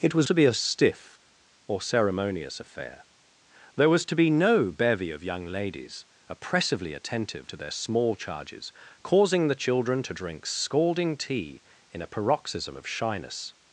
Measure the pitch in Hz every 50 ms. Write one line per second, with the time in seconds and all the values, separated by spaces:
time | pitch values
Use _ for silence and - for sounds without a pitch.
0 | - 160 160 165 147 - 165 165 151 127 113 - - - - - 147 107 - -
1 | - - - _ _ _ _ _ _ _ _ _ _ - 107 92 - - - 120
2 | 107 101 92 95 98 101 95 87 73 65 - - - - - - 65 60 62 -
3 | - _ _ _ _ _ _ _ _ _ _ - - - _ - 143 160 165 170
4 | - - 165 156 165 160 156 151 175 214 233 202 123 92 78 - 120 120 117 92
5 | 92 82 78 73 85 92 90 90 87 85 92 98 101 98 80 69 64 60 - -
6 | - _ _ _ _ _ 90 _ - - - 180 170 - 143 95 90 80 73 69
7 | - - 120 113 110 - - 69 64 - - 78 76 73 - - - - 110 117
8 | 120 117 104 - - - 82 76 71 - - - - - _ - - - - _
9 | _ - 175 196 202 180 180 180 165 147 135 - - 131 123 127 120 120 127 135
10 | 123 - 87 - 92 85 80 76 - - - - - - - 147 165 170 170 175
11 | 175 165 151 131 - - 139 117 82 73 67 - _ _ _ _ _ _ - 90
12 | 82 - - 110 104 117 147 - _ - - 85 78 - 67 67 - - - -
13 | 120 113 107 92 69 62 - - - - - _ _ _